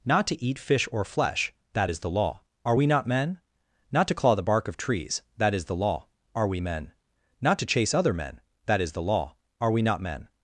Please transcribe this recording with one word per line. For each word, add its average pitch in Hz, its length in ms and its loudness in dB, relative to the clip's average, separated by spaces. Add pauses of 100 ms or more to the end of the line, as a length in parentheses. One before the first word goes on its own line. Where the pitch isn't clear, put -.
"Not 170 240 2
to - 160 -4
eat 131 140 -2
Fish - 340 0
or 104 140 -2
Flesh; - 480 -2 (200)
that 98 180 0
is 82 100 -4
the 90 100 -4
Law. 92 320 0 (220)
Are 120 120 2
we 143 120 4
not 147 220 2
Men? 139 320 -2 (520)
"Not 165 160 2
to 170 60 0
claw 117 220 4
the 95 60 -2
Bark 107 260 2
of - 80 -6
Trees; - 460 -4 (160)
that 107 160 4
is 92 120 -2
the 92 100 -4
Law. 92 320 -2 (280)
Are 110 120 0
we 92 120 -2
Men? 82 320 -4 (500)
"Not 156 180 2
to - 60 -4
chase 113 280 0
other 160 200 2
Men; 76 280 -8 (240)
that 104 160 2
is 85 100 -2
the 87 100 -6
Law. 85 340 -2 (260)
Are 113 100 2
we 113 100 2
not 110 200 0
Men?" 80 260 -8 (160)